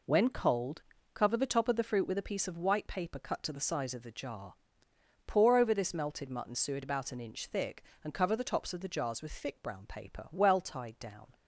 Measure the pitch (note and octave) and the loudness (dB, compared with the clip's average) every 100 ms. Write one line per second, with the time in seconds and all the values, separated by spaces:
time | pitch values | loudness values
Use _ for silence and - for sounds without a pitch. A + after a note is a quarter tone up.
0 | - D#3 B3 - E3+ A#2+ B2 D#3 - _ | 4 4 4 4 2 2 -2 -8 -14 _
1 | _ - G#3 A3 B3+ A#3 A#3 A3+ A3 G3+ | _ 2 2 4 2 2 2 2 2 2
2 | F3+ F#3 - G3+ - E3+ F3+ G#3 - - | 2 -2 -2 -4 -4 0 2 2 0 -6
3 | E3+ E3 - - - C#3+ - D#3 C3+ B2 | -6 -8 -6 -6 -4 -6 -2 -2 -2 -6
4 | A#2 - C3 G#2+ G2 - _ _ _ _ | -10 -10 -8 -8 -12 -16 _ _ _ _
5 | _ _ - G#3 A3 B3 A#3 G3+ F3+ E3 | _ _ 0 6 8 8 6 4 0 -2
6 | D3 - C3+ B2 - A#2+ - C#3 C#3 C#3 | -4 -4 -6 -6 -6 -4 -2 -4 -2 -4
7 | C3 B2 A#2 A2 - G#3 A2 - - - | -4 -8 -8 -10 -4 -2 -2 -6 -20 -12
8 | - - F#3 A3 B3 G3+ - F3+ F#3 D#3+ | -10 0 0 2 0 -2 -2 -8 -6 -4
9 | A#2+ A#2 D#3 - C#4+ - - F#2+ G#2 G#2+ | -4 -4 -8 -6 -6 -6 -8 -8 -10 -12
10 | G2+ - - D#3 G3 F#3+ - C3+ A#2+ A2 | -10 -12 -10 2 4 4 0 -8 -10 -10
11 | A2+ G#2 G#2+ _ | -14 -14 -20 _